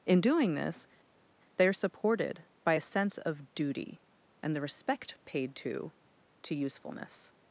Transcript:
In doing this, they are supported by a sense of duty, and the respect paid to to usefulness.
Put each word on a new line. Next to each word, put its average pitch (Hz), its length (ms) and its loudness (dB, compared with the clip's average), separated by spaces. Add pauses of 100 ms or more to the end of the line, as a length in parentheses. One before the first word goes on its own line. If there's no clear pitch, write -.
In 180 140 6
doing 233 360 4
this, 143 320 -4 (680)
they 185 100 8
are 190 60 4
supported 190 720 -2 (200)
by 165 100 6
a 160 80 4
sense 202 380 -2
of 147 360 -6
duty, - 480 -4 (380)
and 156 140 -2
the 147 60 -2
respect - 640 -4
paid 135 320 -4
to 131 360 -6 (500)
to - 120 -4
usefulness. - 800 -8 (180)